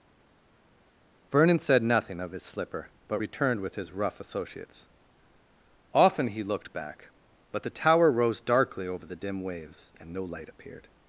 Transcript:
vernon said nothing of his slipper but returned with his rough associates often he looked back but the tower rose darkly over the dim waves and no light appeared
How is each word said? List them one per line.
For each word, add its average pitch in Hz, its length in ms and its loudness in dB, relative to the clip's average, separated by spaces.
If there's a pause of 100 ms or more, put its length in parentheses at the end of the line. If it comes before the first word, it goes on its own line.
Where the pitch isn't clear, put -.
(1300)
vernon 160 280 6
said 127 240 4
nothing 107 360 0
of 87 120 -8
his 90 120 -10
slipper - 460 -8 (180)
but 107 140 -4
returned 110 440 -2
with 95 160 -6
his 87 160 -10
rough 95 280 -4
associates - 680 -10 (1040)
often 147 340 4
he 107 160 -6
looked 98 280 -4
back 76 380 -12 (420)
but - 100 -4
the 123 80 -4
tower 160 420 4
rose 117 280 2
darkly 123 460 0
over 90 200 -8
the 87 100 -10
dim 98 260 -6
waves 85 560 -10
and 82 140 -16
no 92 120 -6
light 82 240 -10
appeared - 420 -18 (180)